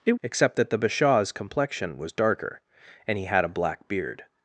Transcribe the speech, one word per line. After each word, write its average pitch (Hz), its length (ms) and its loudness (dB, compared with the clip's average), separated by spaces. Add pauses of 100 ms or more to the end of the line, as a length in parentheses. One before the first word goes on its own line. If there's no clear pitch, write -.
It 240 180 4
except - 360 2
that 120 120 2
the 113 80 0
Bashaw's 113 540 2
complexion 98 680 -6
was 80 140 -8
darker, - 500 -2 (460)
and 104 100 -2
he 95 80 -6
had 92 180 2
a 85 60 -2
black 85 380 -4
beard. 85 380 -6 (180)